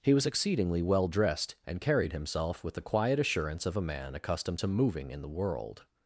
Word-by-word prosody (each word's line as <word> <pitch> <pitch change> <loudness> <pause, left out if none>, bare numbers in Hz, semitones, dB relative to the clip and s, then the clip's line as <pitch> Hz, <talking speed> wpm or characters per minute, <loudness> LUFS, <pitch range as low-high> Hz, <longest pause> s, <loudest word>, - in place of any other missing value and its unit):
He 140 0 +7
was 140 0 +4
exceedingly 100 - +2
well 95 +1 +4
dressed 105 +5 +1
and 85 +1 -6
carried - - +2
himself 80 +3 -3
with - - -6
the - - -7
quiet 115 +6 +2
assurance 80 - 0
of - - -2
a - - +1
man 70 -6 -6
accustomed 90 -2 -3
to 105 - -1
moving 95 - +1
in 70 +1 -10
the 70 - -9
world. 95 +6 -5
90 Hz, 210 wpm, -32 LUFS, 80-110 Hz, -, He